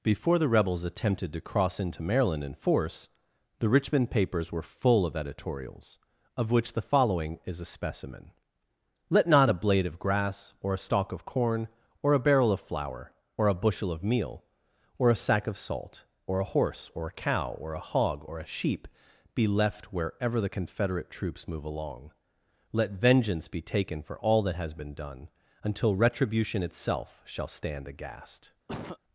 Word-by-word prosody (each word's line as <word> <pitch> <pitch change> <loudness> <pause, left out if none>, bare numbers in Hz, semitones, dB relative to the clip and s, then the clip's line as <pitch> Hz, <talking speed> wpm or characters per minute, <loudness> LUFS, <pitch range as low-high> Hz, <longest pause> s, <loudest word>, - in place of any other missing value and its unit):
Before 110 - +3
the 155 -3 +3
rebels 95 -6 +3
attempted 90 0 -2
to 80 - -5
cross 95 0 0
into 90 -4 -4
Maryland 95 - +2
in 70 -1 -7
force, - - 0 0.5
the 110 - +2
Richmond 135 0 +4
papers 90 -7 0
were 85 -1 -4
full 120 -7 +3
of 85 - -5
editorials, 70 -4 -8 0.4
of 115 -2 -1
which 115 -1 +2
the 115 - -1
following 95 - +2
is 90 -2 -6
a 85 - -7
specimen: 80 - -6 0.8
"Let - - +6
not 140 -7 +8
a - - +3
blade 95 0 +2
of 85 -1 -6
grass, 100 0 -1
or 95 0 -2
a 95 - -3
stalk 100 -1 0
of 95 -1 -8
corn, 115 -3 0 0.3
or 145 0 +4
a 145 - +6
barrel 135 -4 +5
of 95 - +1
flour, 75 -2 -7 0.2
or 110 - +4
a 100 - +5
bushel 100 0 0
of 80 +1 -6
meal, 115 +1 -1 0.5
or 120 -1 +6
a - - +4
sack 105 0 +2
of 110 - -3
salt, - - -7 0.2
or 95 0 -1
a 95 - -3
horse, - - 0
or 80 0 -5
a - - -13
cow, - - 0
or 80 - -7
a - - -8
hog, - - 0
or - - -9
a - - -11
sheep, - - -2 0.5
be 115 - +3
left 105 +1 0
wherever 115 - -1
the 100 0 -3
Confederate 95 -1 -3
troops - - -7
move 80 -3 -7
along. 75 -2 -8 0.6
Let 105 -4 -1
vengeance 120 -10 +5
be 85 - -6
taken 85 -3 -2
for 80 - -11
all 110 +1 +4
that 95 -4 -2
has 80 -3 -5
been 75 -2 -11
done, 70 -4 -11 0.3
until 105 0 +1
retribution 110 -2 +2
itself 85 -1 -4
shall - - -6
stand 70 -2 -6
aghast. 70 0 -12
100 Hz, 175 wpm, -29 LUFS, 85-115 Hz, 0.8 s, not